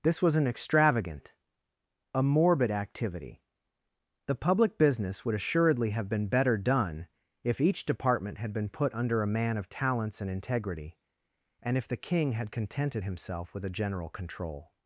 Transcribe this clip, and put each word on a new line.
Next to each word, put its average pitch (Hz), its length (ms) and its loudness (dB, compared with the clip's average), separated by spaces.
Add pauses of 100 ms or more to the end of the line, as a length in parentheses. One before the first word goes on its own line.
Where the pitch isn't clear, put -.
This 165 180 2
was 165 140 4
an 151 120 4
extravagant, 120 880 2 (760)
a 131 120 2
morbid 143 480 4
activity. 90 720 -4 (800)
The 139 80 -2
public 185 460 2
business 113 440 2
would 113 120 0
assuredly 123 560 2
have 104 180 -4
been 104 160 0
better 123 320 2
done 95 500 0 (360)
if 120 180 0
each 185 240 0
department 117 540 0
had 110 120 -4
been 104 180 -4
put - 260 -2
under 117 280 0
a 104 120 0
man 113 240 0
of 101 100 -6
talents 120 540 -4
and 98 100 -4
integrity, 92 680 -6 (600)
and 123 160 -2
if 127 80 -4
the 120 120 -4
King 160 340 -2
had 113 180 -4
contented 120 540 -4
himself 90 540 -6
with 98 100 -6
a 95 60 -4
general 95 400 -4
control. 82 640 -10 (120)